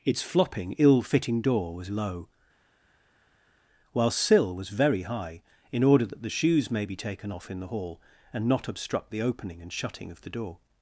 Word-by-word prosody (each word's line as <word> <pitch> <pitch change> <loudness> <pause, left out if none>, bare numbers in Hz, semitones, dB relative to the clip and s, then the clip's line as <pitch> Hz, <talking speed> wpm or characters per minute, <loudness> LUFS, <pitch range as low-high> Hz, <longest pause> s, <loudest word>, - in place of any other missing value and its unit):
Its - - +1
flopping, 90 +2 0
ill 140 -4 +8
fitting 120 -2 +1
door 105 -10 0
was 90 +2 -10
low, 100 -5 -5 1.7
while 115 -1 +2
sill 210 - +5
was 95 +1 -8
very 105 -1 +2
high, 90 -7 -8 0.3
in 120 - 0
order 135 -3 +7
that 105 - -14
the 110 - -6
shoes 160 -2 +2
may 105 -3 -2
be 100 - -8
taken 100 +1 -7
off - - -12
in 95 -1 -7
the 95 - -8
hall 90 -5 -7 0.3
and 110 - -3
not 130 0 +1
obstruct - - -5
the 110 0 -4
opening 110 -8 -4
and 85 +1 -14
shutting - - -6
of - - -17
the - - -13
door. 110 -8 -8
110 Hz, 190 wpm, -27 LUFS, 95-120 Hz, 1.7 s, ill